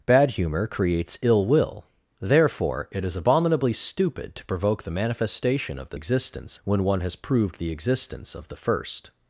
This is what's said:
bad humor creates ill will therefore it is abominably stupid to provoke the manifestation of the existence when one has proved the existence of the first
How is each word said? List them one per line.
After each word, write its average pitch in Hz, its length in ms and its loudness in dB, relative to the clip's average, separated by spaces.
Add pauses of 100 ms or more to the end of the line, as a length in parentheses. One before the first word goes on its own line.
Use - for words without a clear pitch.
bad 131 260 6
humor 85 340 0
creates 87 560 0
ill 110 240 4
will 127 400 0 (340)
therefore 95 720 0
it 95 160 -6
is 87 100 -4
abominably 135 560 2
stupid - 640 -2
to - 120 -14
provoke 98 360 0
the - 80 -10
manifestation 113 880 -2
of 67 120 -12
the - 100 -10
existence - 680 -4
when 98 220 2
one 95 160 2
has 90 160 -4
proved 107 420 0
the 82 120 -2
existence - 640 -4
of - 100 -12
the - 100 -12
first - 540 -4 (180)